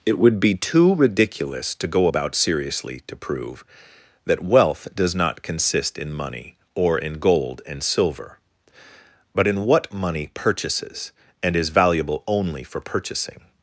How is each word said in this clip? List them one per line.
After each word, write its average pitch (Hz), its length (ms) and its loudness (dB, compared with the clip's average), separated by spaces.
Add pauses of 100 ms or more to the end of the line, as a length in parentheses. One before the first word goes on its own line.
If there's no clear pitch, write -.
It 110 120 2
would 113 220 6
be 101 160 4
too 175 400 4
ridiculous 104 800 0
to - 120 -6
go 90 200 2
about 76 300 0
seriously 69 720 -4
to - 100 -14
prove, 62 480 -10 (600)
that - 180 0
wealth 92 520 4
does 90 200 0
not 87 280 -2
consist - 560 -4
in 76 140 -8
money, 69 440 -10 (180)
or 85 240 2
in 78 200 -6
gold 73 480 0
and 71 160 -10
silver; - 560 -2 (960)
but 101 120 2
in 101 180 0
what 139 280 2
money 85 420 -4
purchases, - 760 -4 (320)
and 87 140 0
is 82 140 0
valuable 80 560 2
only 92 360 -2
for - 180 -10
purchasing. - 600 -8 (220)